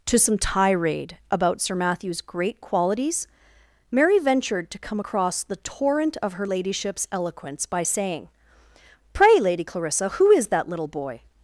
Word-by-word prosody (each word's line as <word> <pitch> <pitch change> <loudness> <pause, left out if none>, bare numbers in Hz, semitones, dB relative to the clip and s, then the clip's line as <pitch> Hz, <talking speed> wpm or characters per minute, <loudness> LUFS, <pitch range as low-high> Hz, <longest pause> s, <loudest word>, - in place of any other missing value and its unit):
to 240 - +4
some 220 -1 +6
tirade 190 -4 0
about 180 -3 0
Sir 190 - 0
Matthew's 180 -1 -2
great 180 +5 -5
qualities, 250 - -1 0.6
Mary 315 +11 +5
ventured 260 - 0
to 205 - -11
come 210 +2 -7
across 190 -3 -2
the 195 - -9
torrent 295 - -1
of 205 -3 -3
her 200 +3 -6
ladyship's 195 +1 -3
eloquence 170 -6 -6
by 175 -1 -3
saying," 180 0 -2 0.8
Pray, 415 +2 +8
Lady 175 -1 0
Clarissa, 170 +2 -2
who 385 - +5
is 320 - +6
that 200 - -1
little 165 -2 -6
boy?" 140 -5 -9
195 Hz, 150 wpm, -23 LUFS, 175-235 Hz, 0.8 s, Pray